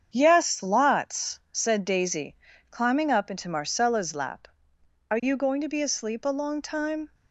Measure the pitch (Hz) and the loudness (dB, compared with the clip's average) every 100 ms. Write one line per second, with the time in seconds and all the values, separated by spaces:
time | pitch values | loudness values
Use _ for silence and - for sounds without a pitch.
0 | _ 233 302 339 - - 185 214 285 196 | _ 4 6 6 4 -4 0 2 4 2
1 | - - - - _ - - 214 185 185 | -2 -8 -8 -10 _ -4 0 0 0 0
2 | 180 165 143 - - - _ - 240 269 | 0 -4 -8 -14 -20 -20 _ -2 0 2
3 | 311 226 - 190 175 160 147 - 240 226 | 2 2 0 -8 -4 -4 -4 0 2 2
4 | 170 147 131 - - _ _ _ _ _ | -2 -6 -6 -8 -18 _ _ _ _ _
5 | _ 220 254 269 269 277 294 294 285 - | _ -2 0 0 0 -2 -4 -4 -4 -4
6 | 214 226 285 277 294 302 - 302 302 311 | -6 -4 -4 -4 -4 -4 -6 -4 -2 -4
7 | 302 _ _ | -8 _ _